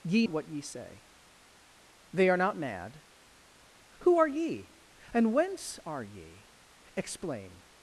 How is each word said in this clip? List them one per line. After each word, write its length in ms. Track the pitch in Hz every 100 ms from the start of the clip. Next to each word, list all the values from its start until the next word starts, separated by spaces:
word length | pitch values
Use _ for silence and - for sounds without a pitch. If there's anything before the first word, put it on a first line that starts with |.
Ye 240 | 165 214 226
what 220 | 156 151
ye 100 | 151
say. 440 | - 123 90 - - - - - - - - - - - -
They 180 | 160 185
are 80 | 180
not 200 | 185 196
mad. 440 | 139 92 95 151 - - - - - - - - - -
Who 180 | 359 339
are 100 | 311
ye? 440 | 285 320 120 - - - - -
And 220 | 240 226
whence 460 | 247 370 381 - - 170
are 180 | 147
ye? 440 | 104 101 80 85 - - - - - -
Explain." 680 | - - 180 120 95 90 - -